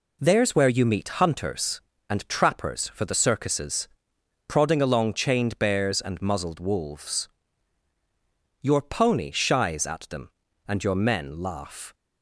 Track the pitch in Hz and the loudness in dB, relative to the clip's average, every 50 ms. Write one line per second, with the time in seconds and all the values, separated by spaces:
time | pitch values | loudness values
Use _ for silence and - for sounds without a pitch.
0 | _ _ _ _ 139 165 190 226 247 233 - 160 139 131 123 127 123 117 107 95 | _ _ _ _ 2 4 4 4 4 4 4 4 4 6 4 4 4 4 2 0
1 | - - - - 180 175 143 - - 76 62 - - - - - _ _ _ _ | -2 -6 0 2 2 2 2 -2 -4 -6 -6 -4 -6 -6 -6 -8 _ _ _ _
2 | _ _ 104 101 - _ - - 175 160 - - - 78 64 - - - - - | _ _ -4 -4 -4 _ 0 2 2 2 2 -2 -8 -8 -6 -6 -8 -8 -6 -8
3 | 107 87 95 - - 135 113 - - 90 - - 76 73 - - - _ _ _ | -6 -4 -2 0 2 2 2 0 -2 -6 -6 -4 -4 -6 -6 -6 -6 _ _ _
4 | _ _ _ _ _ _ _ _ _ - - 147 151 147 165 147 139 131 127 117 | _ _ _ _ _ _ _ _ _ 0 2 2 4 4 4 2 4 4 4 4
5 | 113 110 101 - - 147 127 123 120 117 - _ 113 104 101 98 98 98 98 - | 2 2 0 -2 0 0 2 2 2 0 0 _ 0 0 2 2 0 0 -2 -2
6 | - 98 92 82 98 98 101 95 87 85 80 82 87 95 104 92 78 73 73 - | -4 -6 -8 -4 -2 -2 0 0 -2 -6 -8 -6 -4 -2 -2 -2 -2 -6 -10 -12
7 | - - - - - _ _ _ _ _ _ _ _ _ _ _ _ _ _ _ | -10 -6 -6 -6 -6 _ _ _ _ _ _ _ _ _ _ _ _ _ _ _
8 | _ _ _ _ _ _ _ _ _ _ _ _ - 131 147 143 139 _ - - | _ _ _ _ _ _ _ _ _ _ _ _ 0 2 2 2 2 _ 0 2
9 | 226 233 208 117 78 69 - - - - 147 131 110 90 80 73 - 76 80 80 | 4 4 4 0 -2 -4 -4 -4 0 2 2 2 2 0 -2 -4 -4 -6 -6 -10
10 | - _ - 71 62 - _ _ _ _ _ _ _ - 104 98 - 101 95 95 | -10 _ -12 -12 -12 -14 _ _ _ _ _ _ _ -4 -4 -2 0 0 0 2
11 | 104 120 113 87 73 69 73 82 90 92 85 69 71 - - - - - _ _ | 2 0 0 -2 -4 -8 -10 -8 -8 -8 -8 -10 -14 -14 -14 -16 -16 -16 _ _
12 | _ _ _ _ | _ _ _ _